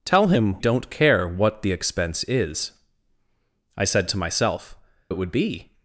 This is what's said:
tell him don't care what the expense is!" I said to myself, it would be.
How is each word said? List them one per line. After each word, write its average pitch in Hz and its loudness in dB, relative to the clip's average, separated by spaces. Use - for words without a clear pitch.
tell 196 4
him 110 4
don't 120 0
care 110 2
what 95 -2
the 95 0
expense 85 -4
is!" 104 -4
I 104 0
said 95 0
to - -6
myself, 90 -4
it 85 -6
would 92 -4
be. 170 -4